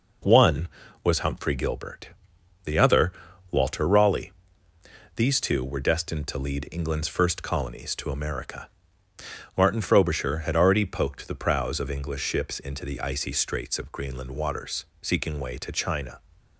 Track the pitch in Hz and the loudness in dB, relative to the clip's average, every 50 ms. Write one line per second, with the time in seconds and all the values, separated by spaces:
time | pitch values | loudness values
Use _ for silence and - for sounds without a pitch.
0 | _ _ _ _ - 98 110 131 120 85 73 67 85 - - - - - - _ | _ _ _ _ 4 8 8 10 10 8 4 2 -4 -6 -8 -16 -20 -20 -20 _
1 | _ 87 82 - - 78 71 - - 78 71 65 73 65 57 - - 50 - - | _ 2 2 2 0 -2 -2 -2 -2 -2 -2 0 -2 -4 -4 -4 -8 -12 -12 -14
2 | - - - _ - _ _ _ _ _ _ _ _ 76 76 82 120 135 - 65 | -18 -20 -20 _ -20 _ _ _ _ _ _ _ _ -2 2 2 4 6 6 4
3 | 78 90 - - - - - - - - - 69 65 69 - - 76 82 98 104 | 4 2 -2 -12 -20 -20 -20 -20 -12 -2 0 0 0 0 0 -2 0 4 4 6
4 | 104 104 85 62 57 - - - _ _ _ _ _ _ _ _ _ - - - | 6 4 2 0 -6 -10 -18 -20 _ _ _ _ _ _ _ _ _ -20 -20 -20
5 | - - _ - 113 139 67 - - - 73 65 64 65 69 69 69 82 82 82 | -20 -14 _ 0 0 0 0 -2 -2 -2 -2 -2 -2 -2 -4 -2 0 0 0 0
6 | - - - 78 73 - - 69 67 71 69 71 - - - 85 82 80 78 78 | -2 -4 -4 -4 -4 -4 -6 -4 -4 -2 -4 -4 -6 -6 -6 -6 -4 -2 -2 -2
7 | 76 - - - 90 85 - - - - 85 76 65 60 58 55 64 - - - | -4 -4 0 0 0 0 0 -4 -4 -4 -2 -2 -2 -4 -8 -10 -8 -8 -8 -6
8 | - 76 69 69 73 76 71 64 - - - - - - _ _ _ _ _ _ | -4 -6 -4 -4 -4 -4 -4 -6 -8 -8 -12 -14 -14 -16 _ _ _ _ _ _
9 | _ _ _ - - - - - - - _ - 95 98 - 117 101 - 113 101 | _ _ _ -20 -16 -16 -16 -16 -18 -6 _ 4 4 4 4 0 2 6 6 6
10 | 92 85 80 - - 69 73 80 78 80 76 82 87 95 98 107 104 - - - | 8 6 2 0 -2 -2 -2 -2 -2 0 4 6 6 6 6 4 2 0 0 -2
11 | 78 69 67 - - - 73 - - 82 73 67 62 65 71 - 71 69 71 69 | -2 -2 -2 -10 -10 -10 -8 -2 0 0 0 0 0 -4 -4 -4 -4 -4 -4 -4
12 | 69 73 71 69 - - - 73 69 - - - - 71 69 - 71 71 67 - | -4 -6 -6 -6 -4 -2 -2 -2 -4 -4 -8 -10 -8 -8 -8 -6 -6 -6 -6 -4
13 | - 69 65 - - 69 71 - - - - 62 62 - - - - - - - | -4 -4 -4 -4 -4 -2 -2 -2 -2 -2 -4 -6 -4 -6 -6 -8 -8 -8 -8 -6
14 | 71 67 64 64 65 64 67 73 78 76 69 - - - - - - _ _ _ | -6 -6 -6 -8 -8 -8 -6 -4 -2 -2 -2 -4 -8 -8 -8 -10 -10 _ _ _
15 | - - - 82 - 82 76 71 67 64 62 58 - - - - - 92 80 73 | -4 -2 -2 -2 -2 -4 -4 -4 -4 -6 -6 -8 -8 -6 -6 -4 -4 -2 -4 -4
16 | 67 62 - - _ _ _ _ _ _ _ | -4 -8 -12 -16 _ _ _ _ _ _ _